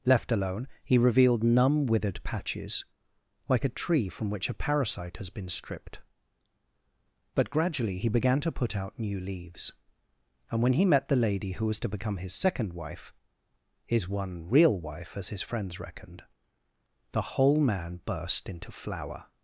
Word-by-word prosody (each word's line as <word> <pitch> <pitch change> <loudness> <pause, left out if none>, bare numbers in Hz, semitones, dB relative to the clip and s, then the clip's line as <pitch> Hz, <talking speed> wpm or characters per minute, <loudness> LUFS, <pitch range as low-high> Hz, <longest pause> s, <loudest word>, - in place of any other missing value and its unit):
Left 125 -1 +3
alone, 100 +3 -2 0.2
he 125 - +3
revealed 125 -1 +4
numb 130 +5 +4
withered 110 -5 -1
patches, - - -2 0.6
like 130 -4 +1
a 135 -3 -3
tree 150 - +1
from 105 +4 -5
which 100 0 -1
a - - -3
parasite 125 - +1
has 95 - -4
been 95 -1 -10
stripped. - - +1 1.4
But - - +1
gradually 145 - 0
he 115 - -1
began 125 +4 +2
to 165 +2 -1
put 120 -6 -3
out 95 +5 -7
new 100 -3 -4
leaves; 90 -2 -4 0.8
and 115 0 -1
when 125 +1 +4
he 175 +10 +3
met 145 -7 +3
the 130 -4 +2
lady 100 -3 -2
who 110 +4 -3
was 110 0 +5
to 120 - -3
become 105 0 -5
his 90 0 +1
second 120 - +5
wife 85 -4 -11 0.7
his 115 -6 0
one 95 -4 -6
real 140 - +5
wife, 80 +1 -10
as 100 -3 +3
his 100 -4 -2
friends 100 -7 -6
reckoned - - -13 0.9
the - - -4
whole 140 +3 +4
man 90 - -2
burst - - +1
into 85 -3 -10
flower. - - -7
110 Hz, 165 wpm, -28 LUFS, 95-130 Hz, 1.4 s, was